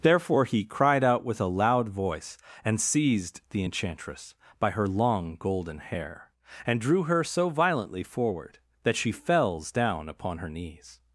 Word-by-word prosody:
Therefore 165 -5 +5
he 110 -2 0
cried 140 +4 +4
out 120 -1 +4
with 115 -3 -4
a 100 - +1
loud 110 +6 +2
voice 95 -5 -5 0.3
and 110 0 +1
seized 125 - +2
the 100 -3 -2
enchantress 90 -2 -6 0.3
by - - +3
her 105 -2 -1
long 95 -5 0
golden 90 -4 -4
hair, 75 - -10 0.3
and 120 0 +1
drew 165 +11 +3
her 170 0 +2
so 175 +3 0
violently 160 - +1
forward 105 - -4 0.3
that - - +2
she 115 - 0
fells 95 - +1
down 100 -11 -1
upon 85 +2 -7
her 85 -1 -9
knees. 75 -7 -13
110 Hz, 160 wpm, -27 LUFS, 90-130 Hz, 0.3 s, Therefore